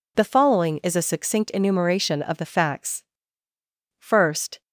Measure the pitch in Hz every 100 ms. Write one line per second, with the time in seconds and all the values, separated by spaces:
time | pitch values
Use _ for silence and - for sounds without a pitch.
0 | _ - 208 262 277 208 170 151 180 170
1 | 165 160 - 214 214 196 196 185 175 185
2 | - 147 - 160 165 - 160 139 - -
3 | _ _ _ _ _ _ _ _ _ _
4 | - 220 165 156 - - _